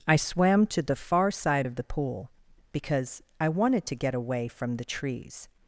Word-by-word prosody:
I 155 - +8
swam 185 +6 +5
to 170 - 0
the 140 -3 -1
far 180 +7 +2
side 145 -8 +1
of 125 -1 -6
the 120 - -5
pool, 135 -2 -5 0.4
because 140 -3 -3 0.2
I 155 - +3
wanted 215 +4 +2
to - - -4
get 135 -3 -2
away 120 -1 -3
from 120 0 -5
the 120 - -7
trees. 125 - -7
140 Hz, 190 wpm, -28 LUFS, 125-170 Hz, 0.4 s, I